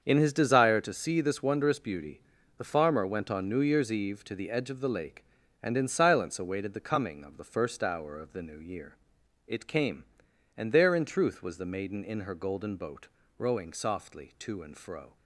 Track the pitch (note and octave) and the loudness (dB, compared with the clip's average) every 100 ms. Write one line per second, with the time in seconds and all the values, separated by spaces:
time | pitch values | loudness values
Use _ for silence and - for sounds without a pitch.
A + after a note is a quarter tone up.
0 | - C#3 D3+ C#3 C#3+ C3 A2+ A2 G2+ F#2+ | 4 4 4 4 6 8 8 6 0 -6
1 | D#3+ E3 D3 C#3 C3+ D3 D3 D3 A2+ F#2 | 0 2 0 0 0 2 2 0 -2 -6
2 | D2+ C#2+ _ _ _ _ A#2+ D3 E3 C3+ | -6 -14 _ _ _ _ 0 4 4 4
3 | F#2+ G#2+ G2+ G2 F#2+ B2 D3 D3+ A#2 A2 | 2 -2 -2 -2 0 0 2 2 0 -2
4 | G2 G2+ - F#2+ F#2+ A#2 B2+ C3 C3+ G2+ | -4 -6 -10 -10 -4 -4 -4 -6 -4 -2
5 | D2+ - _ _ _ _ A2+ B2 C3 - | -6 -14 _ _ _ _ -2 0 0 4
6 | E3+ D3+ F2 - F2+ G2 G2+ G#2 - D3+ | 6 6 2 -6 -4 -4 -4 -10 -2 -2
7 | G#2+ D2 C#2+ C#2 E2+ A2 A#2+ - G2+ E2+ | -2 -8 -16 -18 -8 -2 -2 -2 -4 -4
8 | D2+ D2+ D#2 F#2 E2 D2+ E2 F2+ C#2+ _ | -8 -12 -10 -10 -10 -12 -12 -12 -12 _
9 | _ _ _ _ - A2+ - D#3 C3+ D2 | _ _ _ _ -8 -8 -2 -2 -2 -4
10 | - _ _ _ _ - A2+ D3 F3+ F3 | -14 _ _ _ _ -8 4 6 6 4
11 | D3 F#3+ D3 - F#2 F2 F2+ F#2+ F#2+ G2+ | 0 2 2 0 -8 -6 -6 -4 -4 -6
12 | F#2+ A2 G2 F2 F#2+ F#2+ G#2+ F#2 E2+ C#2+ | -6 -6 -6 -6 -4 -4 -6 -6 -8 -12
13 | - _ _ _ A#2+ A#2 E2 - A2+ F#2+ | -20 _ _ _ -2 -2 -4 -6 -4 -4
14 | - D#2+ C#2 _ - G2+ D#2 D2 - D#2+ | -8 -16 -18 _ -10 -8 -10 -14 -12 -12
15 | B1+ _ | -12 _